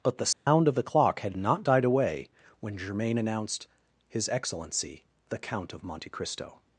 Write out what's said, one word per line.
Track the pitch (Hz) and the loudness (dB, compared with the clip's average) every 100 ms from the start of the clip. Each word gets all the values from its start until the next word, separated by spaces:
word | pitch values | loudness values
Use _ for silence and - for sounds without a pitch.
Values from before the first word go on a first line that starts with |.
But | 123 - | 0 0
the | |
sound | 107 - - 156 156 | -2 0 4 6 6
of | |
the | 127 | 2
clock | - 156 117 - | 2 4 4 2
had | 104 95 | -4 -2
not | 98 170 | 0 2
died | 170 131 | 4 4
away | 123 131 113 73 67 _ - _ | 4 2 2 -2 -8 _ -20 _
when | 110 98 | -10 -8
Germain | 95 101 113 117 | -4 -2 0 0
announced, | 110 110 107 - - _ _ _ _ | 0 -2 -4 -8 -10 _ _ _ _
"His | 117 - | -4 -2
excellency | 127 - 85 80 - 71 76 _ _ _ | -4 -4 -8 -6 -6 -6 -12 _ _ _
the | 110 | -10
Count | - 110 85 | -4 -6 -6
of | 82 | -10
Monte | 87 76 - | -10 -10 -10
Cristo." | - 90 - 71 - _ | -8 -8 -8 -12 -14 _